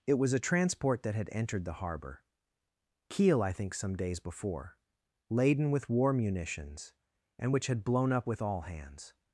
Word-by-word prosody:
It 140 - +6
was 135 -1 +2
a 135 - +4
transport 155 -5 +2
that 110 - -2
had 110 -1 -4
entered 110 -3 -3
the 85 -1 -7
harbour 80 -6 -8 0.9
Kiel, 185 - +5
I 95 -1 -1
think 95 -1 -6
some 95 -2 -4
days 90 -2 -4
before, 90 -2 -8 0.5
laden 140 +5 +4
with 140 -6 0
war 130 +4 +4
munitions, 85 - -4 0.4
and 125 +3 -1
which 135 -1 +2
had 120 -6 -2
blown 130 +1 +3
up 125 -2 0
with 115 -2 -3
all 100 -4 -2
hands. 75 -5 -13
110 Hz, 175 wpm, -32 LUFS, 90-130 Hz, 0.9 s, It